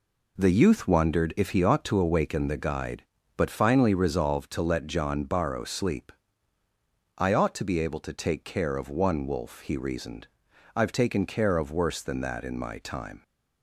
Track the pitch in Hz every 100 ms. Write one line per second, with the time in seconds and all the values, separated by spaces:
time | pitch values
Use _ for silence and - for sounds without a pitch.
0 | _ _ _ - 95 92 196 220 - 85
1 | 80 82 82 - 98 98 92 147 - 104
2 | 85 82 76 80 71 73 76 69 64 62
3 | _ _ _ - 85 - 110 131 117 92
4 | 90 82 73 71 - - 85 82 69 82
5 | 73 73 71 92 78 64 57 - 95 65
6 | - _ _ _ _ _ _ _ _ _
7 | _ - 95 113 196 - 98 85 80 76
8 | - 73 92 76 - 104 78 69 67 73
9 | 95 78 67 65 58 - - 71 65 64
10 | 62 57 - _ _ _ - - 110 -
11 | 120 101 90 - 107 85 71 78 82 -
12 | - 65 65 60 62 62 58 55 - 69
13 | 53 50 _ _ _ _